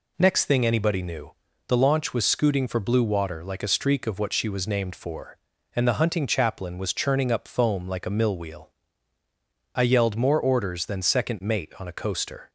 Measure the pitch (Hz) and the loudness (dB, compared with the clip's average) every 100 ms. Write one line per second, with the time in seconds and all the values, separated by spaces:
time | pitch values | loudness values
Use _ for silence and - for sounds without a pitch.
0 | _ - 185 - - 135 117 117 107 98 | _ 2 2 2 2 2 4 2 2 0
1 | 87 82 73 _ _ _ - 123 135 156 | -4 -8 -10 _ _ _ 0 4 4 2
2 | - 123 - - 151 139 127 120 104 127 | 0 -2 -2 2 2 2 0 -2 2 2
3 | 113 101 98 82 90 95 110 - 139 143 | 2 0 0 -4 -8 -6 -2 0 0 0
4 | - 98 104 - 110 98 98 101 95 - | -2 -2 -2 -2 -4 -4 -2 -2 -4 -8
5 | 87 78 - - _ _ _ - 123 104 | -8 -8 -12 -18 _ _ _ 0 2 2
6 | 165 170 135 - 117 - 90 90 95 - | 0 0 -2 0 0 -2 -8 -4 -6 -2
7 | - 135 131 113 - - 117 98 90 92 | 0 0 0 -2 -2 0 2 0 -2 -4
8 | - 104 113 90 82 80 - _ _ _ | -2 0 0 0 -8 -12 -16 _ _ _
9 | _ _ _ _ _ _ _ - 123 123 | _ _ _ _ _ _ _ 0 4 6
10 | 117 107 131 151 131 127 98 87 - 98 | 4 2 2 2 2 0 0 -6 -6 -4
11 | - 131 - 110 104 107 78 - 90 - | 0 0 -2 -4 -2 -2 -4 -10 -10 -6
12 | 107 95 - 62 - | -4 -4 -6 -10 -14